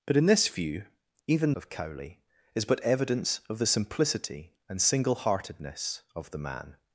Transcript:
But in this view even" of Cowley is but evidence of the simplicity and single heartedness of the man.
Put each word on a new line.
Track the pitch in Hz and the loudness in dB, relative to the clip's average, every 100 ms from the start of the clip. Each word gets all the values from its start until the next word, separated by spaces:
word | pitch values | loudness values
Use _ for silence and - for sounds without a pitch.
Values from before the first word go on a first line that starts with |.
But | - 139 | 4 4
in | |
this | 170 214 - | 6 4 4
view | - 80 82 - _ _ _ - | -2 -4 -4 -10 _ _ _ 0
even" | 156 156 | 2 2
of | 135 - | 0 -4
Cowley | - 80 71 71 - _ _ _ | -8 -8 -8 -12 -16 _ _ _
is | 117 | -4
but | 101 131 | 0 2
evidence | 117 131 131 123 - - - | 2 2 2 0 -2 -6 -6
of | 113 | -2
the | 117 | 2
simplicity | 117 104 - 151 - - 73 80 _ _ | 2 0 0 0 0 -6 -12 -16 _ _
and | 92 | 0
single | - 135 127 | 2 2 2
heartedness | 123 113 98 - - 73 - - - _ | 2 2 0 -2 -10 -10 -8 -10 -10 _
of | 85 76 | -12 -10
the | 76 | -8
man. | 71 64 71 73 _ | -6 -8 -12 -18 _